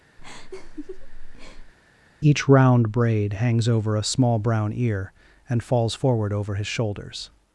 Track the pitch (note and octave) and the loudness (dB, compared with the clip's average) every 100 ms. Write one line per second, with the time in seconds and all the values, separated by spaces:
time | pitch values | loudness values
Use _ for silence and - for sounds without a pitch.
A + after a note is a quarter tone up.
0 | _ - - - - F#4+ - - D4 - | _ -18 -16 -14 -14 -12 -12 -12 -12 -12
1 | - - - - - - - _ _ _ | -10 -8 -8 -10 -14 -14 -18 _ _ _
2 | _ _ D3+ C#3 - C3+ C3 B2 A2+ A#2+ | _ _ 4 4 6 8 8 6 4 2
3 | A#2 A2 G#2 G2+ B2 A2+ A2+ A2+ G#2+ G#2+ | 2 2 -2 -2 0 2 2 0 0 -2
4 | G#2 - B2 A2+ A#2 A2+ G#2+ A2+ A#2+ G2 | -2 2 2 2 0 0 -2 -2 -2 -2
5 | G2 _ _ _ - A#2+ - B2 A#2 - | -6 _ _ _ -4 -4 0 0 0 0
6 | C3+ A#2 G#2 G#2 G#2 G2+ G#2+ - A2 G2+ | 0 0 0 -4 -4 -6 -4 -4 -4 -6
7 | - - - _ _ | -12 -14 -16 _ _